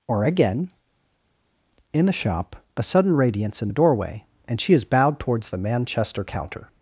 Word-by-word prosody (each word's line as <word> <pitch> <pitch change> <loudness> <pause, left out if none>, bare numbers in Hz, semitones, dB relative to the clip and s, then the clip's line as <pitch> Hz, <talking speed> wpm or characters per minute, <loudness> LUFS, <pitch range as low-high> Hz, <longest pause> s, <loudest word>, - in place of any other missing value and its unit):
Or 105 -4 0
again, 170 - +1 1.2
in 155 +3 +3
the 195 - +3
shop, 90 - -3 0.2
a 120 - -1
sudden 185 - +4
radiance 110 -6 0
in 110 - -3
the 100 - -4
doorway, 115 - +1 0.2
and 115 -2 -4
she 190 - +3
is 140 - +5
bowed 140 +5 +3
towards 115 -4 -3
the 90 - -7
Manchester 110 0 -2
counter. - - -10
120 Hz, 165 wpm, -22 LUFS, 105-150 Hz, 1.2 s, is